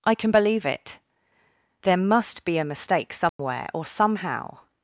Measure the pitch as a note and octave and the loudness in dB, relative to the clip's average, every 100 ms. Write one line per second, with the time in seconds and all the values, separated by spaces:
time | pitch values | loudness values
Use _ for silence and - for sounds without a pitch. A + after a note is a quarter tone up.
0 | - A3+ A3 G#3+ G#3 A3 C#3 - - - | 0 0 4 4 4 0 -2 -6 -12 -20
1 | _ _ _ _ _ _ _ _ F#3+ F3+ | _ _ _ _ _ _ _ _ 2 2
2 | F#3+ A3+ A3 - - E3 D3+ C#3+ - F3+ | 4 2 2 -4 -2 -2 -2 -4 0 0
3 | - - E3+ - C3+ B2 - D#3+ D#3 - | 0 -2 -2 -2 -6 -6 -6 -8 -8 0
4 | G#3+ G#3 F3+ A#2+ - - _ _ | 2 2 -4 -6 -8 -16 _ _